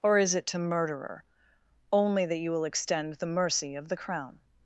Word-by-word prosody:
Or 210 0 +7
is 195 -2 +6
it 180 - -1
to 180 - -1
murderer 170 -5 -2 0.7
only 205 -2 +4
that 170 -1 -2
you 165 0 -3
will 160 -1 0
extend 155 0 -1
the 175 +4 -5
mercy 165 -5 +1
of 145 +3 -10
the 185 - -2
Crown?" 160 -10 -7
170 Hz, 195 wpm, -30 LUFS, 155-185 Hz, 0.7 s, Or